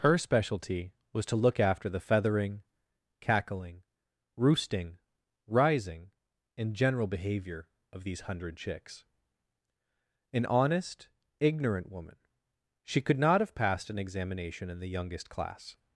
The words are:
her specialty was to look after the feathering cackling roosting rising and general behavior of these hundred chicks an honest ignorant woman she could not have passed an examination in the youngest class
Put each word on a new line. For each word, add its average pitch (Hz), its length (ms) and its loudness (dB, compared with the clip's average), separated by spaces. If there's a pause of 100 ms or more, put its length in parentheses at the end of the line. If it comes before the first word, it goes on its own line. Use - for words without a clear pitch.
her 160 160 6
specialty 95 760 -2 (200)
was 110 140 -2
to - 80 0
look 120 240 4
after 98 280 2
the 95 120 -4
feathering 104 640 2 (560)
cackling 92 640 -2 (520)
roosting 98 640 2 (480)
rising 107 640 2 (480)
and 110 180 -2
general 127 300 2
behavior 92 640 -4 (240)
of 92 100 -12
these 92 180 -6
hundred 87 360 -8
chicks - 480 -10 (1300)
an 117 140 0
honest 143 600 0 (300)
ignorant 139 520 0
woman 87 240 -14 (680)
she - 180 -2
could 139 200 2
not 165 220 4
have 214 120 -2
passed 98 380 0
an 101 80 -4
examination 92 720 -6
in 87 80 -10
the 92 100 -8
youngest 90 400 -6
class - 480 -8 (180)